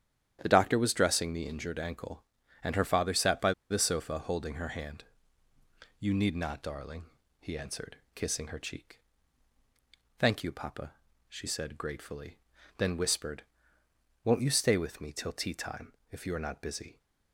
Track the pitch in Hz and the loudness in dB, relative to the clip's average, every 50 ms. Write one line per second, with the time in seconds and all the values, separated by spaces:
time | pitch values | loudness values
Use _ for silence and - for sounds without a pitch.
0 | _ _ _ _ _ _ _ - - 82 101 95 95 - - 117 117 110 - - | _ _ _ _ _ _ _ -6 4 8 8 8 8 8 4 4 4 2 4 4
1 | 95 85 - - 87 82 82 82 78 71 78 80 - 87 80 80 82 85 80 - | 4 6 6 2 0 -2 -2 -4 -4 -6 -6 -6 -6 -6 -4 -4 -4 -6 -6 -6
2 | - - 95 - _ _ _ _ _ _ - - - 92 92 98 92 - - 90 | -8 -10 -12 -12 _ _ _ _ _ _ -20 -6 -4 0 2 2 4 6 4 4
3 | 90 92 90 - - 95 85 - - 95 95 _ _ _ 101 101 - - 90 80 | 4 4 0 4 4 4 4 4 2 2 2 _ _ _ 2 2 2 2 2 0
4 | - - 78 78 - - 87 85 80 78 73 80 85 80 - 82 76 73 76 - | -2 -4 -6 -4 -2 -2 -2 -2 -2 -6 -6 -6 -6 -6 -6 -6 -8 -8 -10 -14
5 | - - _ _ _ _ _ _ _ _ _ - _ _ _ _ - _ _ _ | -18 -20 _ _ _ _ _ _ _ _ _ -20 _ _ _ _ -20 _ _ _
6 | 104 101 98 98 104 101 78 87 85 76 73 - - 80 73 71 69 69 76 82 | 0 2 4 4 4 2 2 0 -2 -4 -4 -6 -6 -8 -6 -6 -8 -10 -10 -10
7 | 85 - _ _ _ _ _ _ - - 82 73 73 71 - - - - - - | -12 -14 _ _ _ _ _ _ -8 -8 -6 -6 -6 -8 -8 -8 -10 -12 -12 -20
8 | _ _ _ - - 80 - - 78 - - - - - - - _ _ - _ | _ _ _ -6 -4 -2 -2 -4 -4 -8 -8 -8 -8 -8 -10 -10 _ _ -20 _
9 | _ _ _ _ _ _ _ _ _ _ _ _ _ _ _ _ _ _ - _ | _ _ _ _ _ _ _ _ _ _ _ _ _ _ _ _ _ _ -20 _
10 | _ _ _ _ - 117 107 - - 87 - - - - - - 73 73 - _ | _ _ _ _ 4 4 4 2 -4 -6 -6 -6 -10 -8 -8 -8 -12 -12 -14 _
11 | _ _ _ _ _ _ - - - - - - 80 73 73 - - 76 73 69 | _ _ _ _ _ _ -14 -10 -6 -6 -4 -4 -4 -6 -8 -8 -8 -8 -8 -8
12 | - - 71 71 73 - - _ _ _ _ - - - _ - 101 92 87 82 | -10 -12 -10 -10 -10 -14 -16 _ _ _ _ -20 -20 -20 _ 0 0 2 2 0
13 | 90 - - - - 76 76 71 - _ _ _ _ _ _ _ _ _ _ _ | 2 0 0 0 -2 -8 -8 -8 -14 _ _ _ _ _ _ _ _ _ _ _
14 | _ _ _ _ _ 107 117 - 120 139 135 - - 123 107 92 82 78 - - | _ _ _ _ _ 2 4 4 4 2 2 4 4 4 4 4 2 -2 -6 -10
15 | 78 76 76 - - 85 - - - 92 87 - - - - - - - _ _ | -10 -8 -8 -6 -6 -6 -4 -4 -4 -4 -4 -6 -6 -8 -8 -10 -12 -16 _ _
16 | _ _ - - - 95 87 82 78 73 71 _ - 78 71 - - 73 - _ | _ _ -14 -8 -4 -4 -2 -2 -2 -4 -4 _ -8 -8 -6 -6 -10 -12 -16 _
17 | _ _ _ _ _ _ | _ _ _ _ _ _